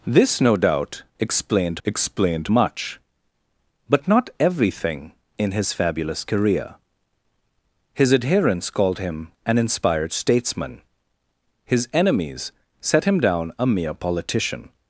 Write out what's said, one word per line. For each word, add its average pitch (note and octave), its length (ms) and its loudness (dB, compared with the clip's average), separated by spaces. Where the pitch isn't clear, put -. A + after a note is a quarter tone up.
This, E3+ 360 2
no A#2 160 6
doubt, D#2+ 460 0
explained F2+ 640 0
explained F2+ 680 -2
much; - 520 0
but - 200 2
not A3 220 2
everything F#2 720 -2
in G2+ 140 0
his G2+ 200 -2
fabulous D#2+ 520 -2
career. G2+ 500 0
His C3 180 4
adherents C3 580 0
called F#2 280 0
him E2 340 -8
an A2+ 120 2
inspired E2 540 0
statesman; - 680 -2
his B2 300 0
enemies G#2+ 580 0
set - 240 0
him G3 160 2
down E2+ 380 0
a B2 80 0
mere F2 280 0
politician. G#2+ 760 -6